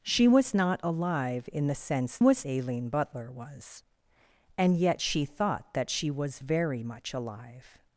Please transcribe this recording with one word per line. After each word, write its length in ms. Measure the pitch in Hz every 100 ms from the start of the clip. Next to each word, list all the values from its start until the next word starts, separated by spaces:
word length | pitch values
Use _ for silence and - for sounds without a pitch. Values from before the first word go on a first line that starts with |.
She 240 | - - 240
was 260 | 262 262
not 260 | 196 180 180
alive 640 | 170 165 175 160 127 123 -
in 140 | 151 143
the 80 |
sense 420 | 143 - 139 127 -
was 260 | 254 269
Aileen 440 | 143 131 127 120 120
Butler 400 | 139 143 - 117
was, 520 | 127 147 139 - - _ _ _ _ _ _ _ -
and 200 | 185 175
yet 240 | 175 -
she 240 | - 160
thought 480 | 143 - 208 123 -
that 160 | 143 123
she 200 | - 156
was 300 | 143 143 -
very 420 | 131 160 165 127
much 320 | 117 123 -
alive. 640 | 131 117 104 120 123 - - _